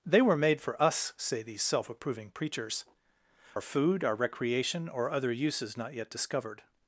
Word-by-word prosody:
"They 190 +5 +7
were 200 -10 +6
made 155 0 +4
for - - -5
us," - - +4
say 110 - -2
these 110 -3 -7
self - - +2
approving 115 -3 -7
preachers; 115 - -4 0.7
"our - - -4
food, 170 +7 +1
our 110 - +2
recreation, 125 +7 -1
or 120 -3 -2
other 135 -4 0
uses 120 -3 -1
not 115 +3 -7
yet 115 -3 -7
discovered." - - -3
130 Hz, 175 wpm, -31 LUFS, 115-155 Hz, 0.7 s, They